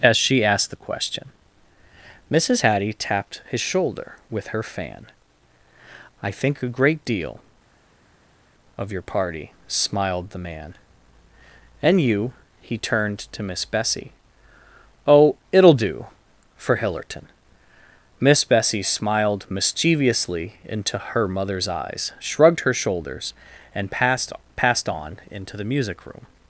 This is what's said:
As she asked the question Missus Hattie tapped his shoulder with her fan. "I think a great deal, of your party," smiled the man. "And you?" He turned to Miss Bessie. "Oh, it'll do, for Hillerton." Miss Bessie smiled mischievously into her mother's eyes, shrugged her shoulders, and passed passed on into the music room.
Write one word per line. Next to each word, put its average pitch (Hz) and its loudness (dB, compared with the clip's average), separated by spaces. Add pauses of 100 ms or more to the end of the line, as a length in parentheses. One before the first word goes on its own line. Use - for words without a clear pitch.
As 117 6
she 131 2
asked 104 2
the - -14
question - -8 (1040)
Missus 226 2
Hattie 104 2
tapped - -6 (100)
his 120 -2
shoulder - -4 (180)
with 107 -6
her 110 -6
fan. - -12 (1160)
"I 101 -4
think 139 -2
a 127 -4
great 135 -6
deal, 85 -6 (1400)
of 107 -8
your 92 -6
party," 87 -6 (140)
smiled 95 -2
the 90 -10
man. 80 -12 (1040)
"And 175 4
you?" 117 2 (280)
He - -6
turned 104 -2 (120)
to - -8
Miss 95 -6
Bessie. - -4 (960)
"Oh, 147 8 (160)
it'll 185 10
do, 92 -2 (480)
for - 0
Hillerton." - -6 (920)
Miss 143 6
Bessie 110 2
smiled 107 -2
mischievously 107 0
into 104 -6
her 110 -2
mother's 95 -4
eyes, - -8
shrugged 160 4
her 127 0
shoulders, 85 -4 (400)
and 101 -6
passed 127 0 (240)
passed 123 2
on 80 -8
into 98 -14
the 104 -8
music 117 -4
room. - -18 (220)